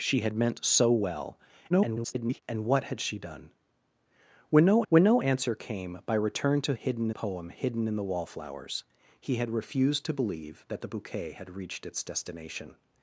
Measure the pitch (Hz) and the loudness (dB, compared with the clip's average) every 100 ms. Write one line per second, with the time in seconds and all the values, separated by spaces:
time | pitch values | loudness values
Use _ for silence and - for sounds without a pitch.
0 | - 131 107 107 117 - - - 120 120 | 0 0 0 2 0 0 0 4 6 4
1 | 98 78 69 - _ - - 185 156 110 | 2 -2 -8 -10 _ -20 0 2 2 0
2 | 117 123 117 - - 113 110 135 - 117 | -4 -4 -2 -4 -6 -4 2 0 0 -6
3 | - 104 90 73 76 _ _ _ _ _ | -6 -6 -10 -12 -16 _ _ _ _ _
4 | _ _ _ _ _ 151 175 220 226 165 | _ _ _ _ _ 6 8 4 6 8
5 | 196 240 139 127 - 110 - 104 90 90 | 8 6 4 0 0 -4 -6 -6 -6 -8
6 | - 110 104 - 139 143 139 127 - 117 | 0 2 2 0 2 2 0 -2 -2 -2
7 | 113 110 107 90 85 - 127 117 110 107 | -2 -2 -4 -6 -10 -4 -2 0 -2 -2
8 | 98 90 82 - 76 69 73 - _ _ | -2 -4 -4 -8 -10 -10 -10 -10 _ _
9 | _ _ - 117 117 113 - 135 131 147 | _ _ -4 -2 0 -2 -2 0 2 2
10 | - 139 113 82 78 80 _ 101 101 104 | -4 -2 -2 -4 -8 -14 _ -10 -6 -8
11 | - 107 82 82 82 92 90 - 85 - | -6 -8 -8 -10 -12 -10 -10 -10 -10 -10
12 | - 82 - 82 80 - 76 - _ _ | -8 -8 -8 -10 -10 -12 -12 -18 _ _